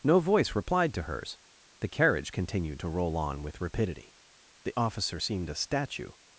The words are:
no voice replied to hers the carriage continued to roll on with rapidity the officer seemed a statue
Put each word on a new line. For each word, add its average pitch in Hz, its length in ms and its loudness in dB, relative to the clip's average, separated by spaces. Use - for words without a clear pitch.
no 160 160 8
voice 180 360 2
replied 165 400 2
to 85 80 -2
hers 69 340 -6
the 113 80 -2
carriage 110 460 2
continued 85 480 -2
to 85 100 -4
roll 82 280 0
on 73 240 0
with 73 180 -8
rapidity 90 560 -2
the - 140 -4
officer 104 420 -2
seemed 90 320 -2
a 76 60 -6
statue - 560 -4